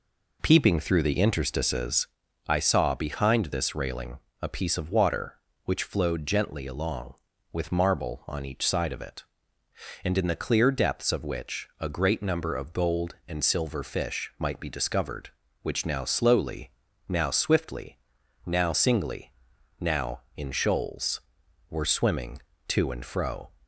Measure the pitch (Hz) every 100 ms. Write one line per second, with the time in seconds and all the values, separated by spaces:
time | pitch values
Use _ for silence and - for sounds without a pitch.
0 | _ _ _ _ - 160 117 82 - 90
1 | 73 71 107 85 71 76 - 64 60 -
2 | - _ _ _ - 76 - 101 76 65
3 | 76 - 104 117 82 67 - 78 67 62
4 | 62 62 _ _ 82 - 87 - 78 107
5 | 95 52 50 - _ _ - 92 - 101
6 | 87 82 76 104 107 76 67 65 80 65
7 | 62 - _ _ _ 85 80 87 95 82
8 | 64 60 - 69 69 67 - 90 82 62
9 | - - - _ _ _ _ - - -
10 | 90 92 87 82 - 110 127 135 87 -
11 | - 73 76 64 - - - _ 78 76
12 | 92 107 98 87 82 67 71 90 87 85
13 | 85 - - 80 - 90 80 76 - 92
14 | 62 - - _ 76 67 73 69 - 98
15 | 80 55 - _ _ _ - 73 80 69
16 | 65 - 117 120 67 52 - _ _ _
17 | - 87 73 - - 156 - 60 - _
18 | _ _ _ _ - 87 87 82 131 117
19 | 73 55 - _ _ _ _ _ 87 76
20 | 60 60 _ - 71 - 107 85 50 -
21 | - - _ _ _ _ _ 80 76 -
22 | 113 80 58 58 _ _ - - 73 62
23 | - 92 71 50 - _